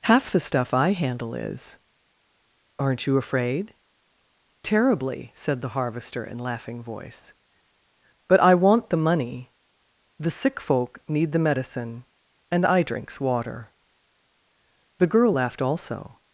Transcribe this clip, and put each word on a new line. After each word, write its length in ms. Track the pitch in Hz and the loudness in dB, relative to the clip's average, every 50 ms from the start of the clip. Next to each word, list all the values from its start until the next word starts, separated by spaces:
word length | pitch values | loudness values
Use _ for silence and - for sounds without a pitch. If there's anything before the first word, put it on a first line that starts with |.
| - | 4
"Half 260 | - 226 262 - - | 4 4 4 4 2
the 80 | - 175 | -2 -2
stuff 340 | - - - 135 123 - - | 0 2 0 0 0 2 2
I 200 | 131 139 180 202 | 2 2 2 2
handle 420 | 175 139 127 123 123 123 113 - | 0 -2 -4 -4 -4 -6 -8 -6
is." 420 | - - - - 123 - - - _ _ _ _ _ _ _ _ _ _ _ _ _ _ _ _ _ _ _ _ - | -6 -6 -8 -8 -10 -12 -16 -20 _ _ _ _ _ _ _ _ _ _ _ _ _ _ _ _ _ _ _ _ -4
"Aren't 260 | 139 135 131 123 - | -2 -2 -2 -2 0
you 120 | 143 135 | 0 0
afraid?" 580 | 135 127 - - 131 123 123 131 160 208 220 _ _ _ _ _ _ _ _ _ _ _ _ _ _ _ _ _ _ - | 0 0 0 -2 -2 0 0 -2 -4 -6 -10 _ _ _ _ _ _ _ _ _ _ _ _ _ _ _ _ _ _ -4
"Terribly," 680 | - 214 214 233 269 233 131 131 131 127 - 123 120 _ | 0 0 2 4 2 2 2 0 -4 -6 -8 -12 -16 _
said 260 | - - - 143 123 | -8 -4 -4 -4 -2
the 80 | 131 123 | -4 -6
Harvester 540 | - 139 127 120 110 120 - - - 123 110 | -4 -4 -4 -4 -4 -8 -12 -8 -8 -8 -8
in 140 | - - | -8 -10
laughing 440 | 120 120 127 120 117 - - 120 120 | -8 -6 -6 -6 -6 -8 -12 -12 -12
voice. 520 | 117 117 110 101 - - - - - - _ _ _ _ _ _ _ _ _ _ _ _ _ _ _ _ _ _ _ | -10 -12 -12 -12 -12 -16 -18 -20 -20 -20 _ _ _ _ _ _ _ _ _ _ _ _ _ _ _ _ _ _ _
"But 120 | - 180 - | 4 4 6
I 160 | - 185 185 | 8 6 6
want 340 | 175 180 196 214 240 233 - | 8 6 6 6 4 2 0
the 80 | - | -2
money, 540 | 165 156 160 175 160 123 120 127 123 127 _ _ _ _ _ _ _ _ _ _ _ _ _ _ - | 0 2 2 2 0 -2 -4 -8 -12 -14 _ _ _ _ _ _ _ _ _ _ _ _ _ _ -6
the 120 | 156 165 | -6 -6
sick 280 | - - - 269 269 - | -4 0 -2 -2 -2 -2
folk 420 | - - 143 123 127 - - - _ | -2 0 2 2 2 -2 -8 -20 _
need 240 | - 151 151 165 156 | -4 0 0 0 0
the 80 | 147 165 | 0 2
medicine, 680 | 160 156 143 131 131 - - 131 120 117 117 120 - _ _ _ _ _ _ _ _ _ | 2 2 2 0 -2 -6 -8 -8 -8 -8 -10 -14 -16 _ _ _ _ _ _ _ _ _
and 160 | 170 180 175 | 0 2 4
I 180 | - 185 185 170 | 4 4 4 2
drinks 360 | - - - - - - - | 0 -4 -6 -8 -10 -8 -4
water." 520 | 139 131 127 120 117 120 120 120 113 - _ _ _ _ _ _ _ _ _ _ _ _ _ _ _ _ _ _ _ _ _ _ _ _ _ | -2 0 0 0 -2 -6 -10 -12 -14 -18 _ _ _ _ _ _ _ _ _ _ _ _ _ _ _ _ _ _ _ _ _ _ _ _ _
The 100 | _ 180 | _ 2
Girl 260 | 165 220 226 240 233 | 4 4 4 4 4
laughed 300 | 175 135 127 123 - - | 4 2 0 -2 -2 -2
also. 580 | 135 131 151 175 - - 117 101 - 120 - _ _ _ | -2 -2 -2 -4 -6 -10 -10 -10 -10 -16 -20 _ _ _